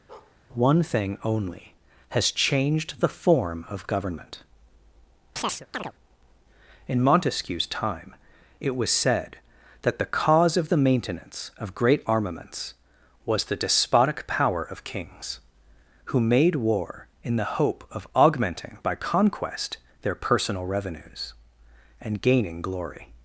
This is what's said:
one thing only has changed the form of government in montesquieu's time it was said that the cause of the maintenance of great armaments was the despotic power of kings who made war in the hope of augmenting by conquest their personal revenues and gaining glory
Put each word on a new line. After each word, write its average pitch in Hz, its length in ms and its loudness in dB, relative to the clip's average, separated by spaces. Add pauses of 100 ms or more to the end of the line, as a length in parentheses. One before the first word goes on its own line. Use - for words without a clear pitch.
(540)
one 139 300 4
thing 98 400 -2
only 107 520 -4 (340)
has 110 200 0
changed 147 720 0
the 160 80 2
form 87 600 0
of 98 180 -8
government 95 560 -4 (2500)
in 127 160 0
montesquieu's 131 640 0
time - 480 -6 (440)
it 135 160 -2
was 117 140 -2
said - 480 0 (460)
that - 160 0
the - 100 -2
cause 165 480 4
of 160 120 -2
the 170 80 4
maintenance 131 840 0
of 101 160 -8
great 135 320 4
armaments 104 680 -4 (520)
was 110 180 0
the 101 120 -4
despotic - 680 2
power 95 380 0
of - 200 -12
kings - 560 -10 (680)
who 131 140 0
made 127 360 4
war 110 500 -2 (200)
in 120 100 0
the 110 240 -2
hope 143 320 0
of - 240 -10
augmenting 131 680 2
by 90 140 -2
conquest - 840 -2 (240)
their 92 120 -2
personal 101 500 0
revenues 95 680 -6 (640)
and 104 220 -4
gaining 107 400 2
glory 90 500 -6 (140)